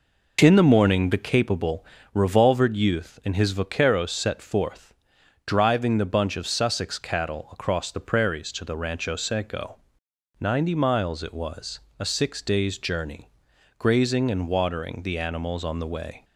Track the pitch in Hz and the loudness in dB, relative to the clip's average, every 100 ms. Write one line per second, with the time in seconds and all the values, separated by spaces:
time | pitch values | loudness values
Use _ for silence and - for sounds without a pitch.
0 | _ _ _ - 151 196 165 113 101 95 | _ _ _ 6 8 8 8 8 6 4
1 | 92 101 - 123 120 90 85 80 - - | 2 -2 0 0 0 -2 -2 -4 -10 -20
2 | - 101 95 107 120 127 127 104 104 85 | -4 0 4 6 6 6 0 2 0 0
3 | - - 107 92 104 95 92 - 143 98 | -6 -10 -6 0 0 0 -4 2 2 2
4 | 87 - 110 - - 104 80 - _ _ | -2 -4 -4 -6 -4 -2 -2 -8 _ _
5 | _ _ _ _ - 101 107 120 120 110 | _ _ _ _ -2 2 2 2 0 0
6 | 95 104 101 - 87 - - - 90 - | 2 0 0 -4 -6 -4 -2 -2 -6 -10
7 | - 87 80 78 - - - 90 - - | -6 -4 -4 -8 -12 -8 -2 -2 -4 -12
8 | - 113 110 78 - - 87 80 82 82 | -2 0 0 -4 -10 -12 -10 -6 -6 -6
9 | - 82 - 110 101 - - - _ _ | -6 -6 -4 -6 -6 -10 -10 -16 _ _
10 | _ _ _ _ 98 127 170 165 131 123 | _ _ _ _ -4 -2 -2 0 0 0
11 | 90 80 82 80 80 - - - _ _ | -2 -6 -10 -8 -8 -10 -14 -16 _ _
12 | 101 - 143 - - 101 98 - - 87 | -6 -4 -4 -4 -2 -2 -2 -4 -6 -6
13 | 78 - - _ _ _ _ _ 113 120 | -6 -12 -20 _ _ _ _ _ 2 4
14 | 123 127 127 95 85 92 90 85 85 - | 2 0 0 -2 0 0 0 -2 -8 -8
15 | 92 85 82 82 85 87 85 82 80 82 | -6 -4 -4 -4 -6 -6 -6 -6 -6 -6
16 | 80 - _ | -10 -14 _